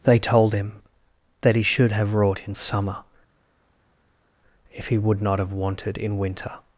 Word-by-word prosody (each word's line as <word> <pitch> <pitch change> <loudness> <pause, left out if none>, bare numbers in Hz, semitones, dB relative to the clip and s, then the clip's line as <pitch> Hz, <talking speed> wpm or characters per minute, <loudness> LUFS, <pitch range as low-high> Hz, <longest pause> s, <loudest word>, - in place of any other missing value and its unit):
They 120 -3 +6
told 110 -1 +3
him, 105 0 -6 0.6
That 115 - +4
he 115 - +1
should 120 +2 +3
have 105 -1 -1
wrought 100 -2 +1
in 100 - -8
summer, 100 -1 +2 1.7
if - - -11
he 115 - +1
would 105 -1 0
not 100 -2 -1
have 100 -1 -4
wanted 95 0 -6
in 105 -2 -5
winter. 95 -1 -6
105 Hz, 160 wpm, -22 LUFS, 100-110 Hz, 1.7 s, They